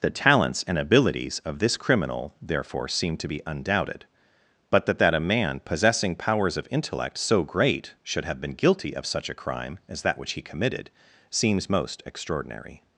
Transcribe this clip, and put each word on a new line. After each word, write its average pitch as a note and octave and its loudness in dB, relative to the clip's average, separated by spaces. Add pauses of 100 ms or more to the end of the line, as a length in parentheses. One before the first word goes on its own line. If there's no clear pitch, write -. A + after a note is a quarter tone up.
The F2 2
talents A2 4
and F2 0
abilities D2+ 2
of D2 -6
this A2 0
criminal, C2+ -2
therefore, C#2 -4
seem E2 -2
to - -8
be D#2 -6
undoubted; D#2 -2 (640)
but G2 4
that G2 0
that E2+ 6
a D#2+ 2
man E2 0
possessing F2+ 2
powers G2+ 0
of D#2 -4
intellect C2+ -4
so G2+ 2
great G2 0
should - -4
have D2+ -6
been C#2 -6
guilty C#3+ 2
of C2+ -6
such - -4
a D2+ -8
crime C2 -6 (100)
as E2 -10
that - 0
which - -8
he - -6
committed, - -4 (400)
seems G#2 0
most E2 -2
extraordinary. C#2 -8 (160)